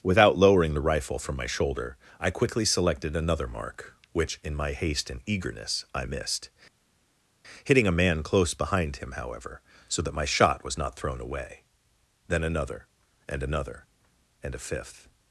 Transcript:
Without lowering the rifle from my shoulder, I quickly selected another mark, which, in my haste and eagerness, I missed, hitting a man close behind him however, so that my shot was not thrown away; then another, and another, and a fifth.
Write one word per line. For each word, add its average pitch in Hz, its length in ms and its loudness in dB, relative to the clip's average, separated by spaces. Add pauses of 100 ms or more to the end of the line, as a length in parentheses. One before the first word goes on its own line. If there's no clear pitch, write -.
Without 92 320 8
lowering 90 380 8
the 76 80 0
rifle 73 380 0
from - 160 -6
my 64 100 -6
shoulder, 62 500 -4 (240)
I 90 120 -2
quickly 117 340 0
selected 82 540 0
another 80 300 0
mark, 57 500 -12 (160)
which, - 320 -2
in 76 100 -4
my 73 160 -2
haste 78 380 -4
and 65 160 -10
eagerness, 64 580 -6 (100)
I 64 120 -6
missed, - 480 -8 (1120)
hitting 127 240 6
a 92 40 4
man 85 320 2
close 92 320 2
behind 82 420 -2
him - 140 -12
however, - 500 -12 (260)
so - 140 -4
that 78 140 -4
my 76 100 -2
shot 76 400 2
was 67 140 -6
not 67 180 -6
thrown 64 240 -6
away; 64 440 -10 (640)
then 82 160 0
another, 80 440 -4 (420)
and 69 140 -4
another, 67 420 -6 (560)
and 65 140 -8
a - 40 -12
fifth. - 500 -12 (200)